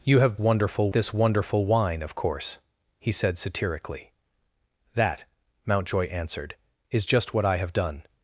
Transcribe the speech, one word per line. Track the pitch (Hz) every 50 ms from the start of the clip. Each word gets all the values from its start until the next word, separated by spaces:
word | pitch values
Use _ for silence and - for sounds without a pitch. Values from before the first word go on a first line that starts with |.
| _
"You | 139 139
have | 127 135 127 104 104
wonderful | 107 113 113 107 104 98 - - 107 101 98
this | 120 107 - -
wonderful | 107 113 113 104 104 95 - - 104 101
wine, | 95 113 113 107 90 82 80 78
of | 73 -
course?" | - - 87 76 69 - - - - _ _ _ _ _ _ _ _
he | - 117
said | 104 - - 98 87
satirically. | - - 95 - - 107 92 80 76 - - 80 67 - _ _ _ _ _ _ _ _ _ _ _ _ _ _ _ _ _ _
"That," | 120 110 92 73 - - _ _ _ _ _ _ _ _
Mountjoy | - 101 101 90 - - 95 92
answered, | - 90 87 82 78 - - 73 71 - _ _ _ _ _ _ _
"is | - 113 -
just | - 127 120 - - -
what | 110 101
I | 98 92
have | 87 90 87 -
done." | 104 90 80 76 73 - _ _ _